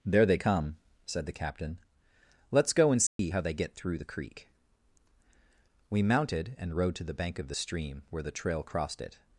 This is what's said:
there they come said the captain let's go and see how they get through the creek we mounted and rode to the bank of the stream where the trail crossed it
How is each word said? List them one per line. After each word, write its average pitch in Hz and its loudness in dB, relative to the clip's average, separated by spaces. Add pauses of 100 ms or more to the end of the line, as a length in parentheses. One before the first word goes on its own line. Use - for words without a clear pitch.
there 104 6
they 92 4
come 80 2 (280)
said 80 -4
the 87 -10
captain 78 -6 (720)
let's 139 4
go 156 6
and 123 4
see 92 0
how 92 0
they 82 -4
get 78 -4
through 85 -4
the 71 -8
creek - -10 (1400)
we 104 2
mounted 117 0
and 85 -4
rode 90 2
to - -8
the 80 -6
bank 87 -4
of 69 -8
the 71 -6
stream 71 -6
where 80 -6
the 73 -6
trail 82 -2
crossed - -4
it - -12 (180)